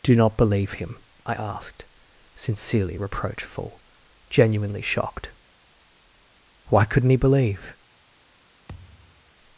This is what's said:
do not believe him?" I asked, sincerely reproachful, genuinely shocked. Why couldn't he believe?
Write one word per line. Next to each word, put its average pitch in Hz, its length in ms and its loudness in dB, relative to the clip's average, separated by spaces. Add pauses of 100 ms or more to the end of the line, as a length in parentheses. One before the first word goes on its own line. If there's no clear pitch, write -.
do 123 120 6
not 110 200 4
believe 101 380 0
him?" - 240 -10 (300)
I 113 80 -4
asked, 110 520 -10 (480)
sincerely 98 640 -2
reproachful, - 880 -8 (480)
genuinely 104 540 2
shocked. - 480 -6 (1400)
Why 104 180 4
couldn't 127 240 2
he 127 80 6
believe? 131 580 0 (1800)